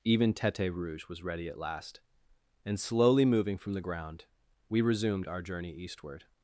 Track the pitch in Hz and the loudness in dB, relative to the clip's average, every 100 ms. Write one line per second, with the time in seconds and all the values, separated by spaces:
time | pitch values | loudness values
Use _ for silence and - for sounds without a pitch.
0 | 113 113 113 104 107 - 92 87 85 78 | 4 4 4 2 -2 0 -4 -2 -6 -8
1 | - 85 90 85 82 - 78 78 - - | -12 -8 -6 -6 -6 -6 -8 -8 -12 -20
2 | _ _ _ _ _ _ 104 101 - 113 | _ _ _ _ _ _ -6 -6 -2 6
3 | 120 135 131 117 101 98 104 98 90 85 | 6 8 6 4 2 -4 -6 -6 -4 -6
4 | 80 80 - _ _ _ _ 113 117 110 | -8 -12 -18 _ _ _ _ 2 4 2
5 | 110 98 87 90 87 90 87 78 90 - | 2 0 -4 -8 -8 -8 -8 -10 -12 -12
6 | 76 69 - _ | -14 -14 -18 _